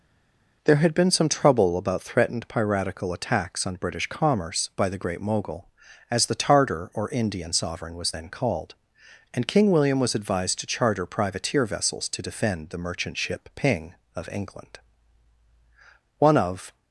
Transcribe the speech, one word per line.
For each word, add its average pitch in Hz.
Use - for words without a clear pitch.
There 151
had 156
been 180
some 160
trouble 101
about 92
threatened 120
piratical 98
attacks -
on 92
British 87
commerce 104
by 98
the 95
Great 90
Mogul, 98
as 120
the 120
Tartar 113
or 107
Indian 98
sovereign 82
was 85
then 82
called, 90
and 123
King 208
William 143
was 127
advised 92
to -
charter 101
privateer 104
vessels -
to -
defend 85
the 87
merchant 87
ship -
ping 85
of 85
England. -
One 151
of 92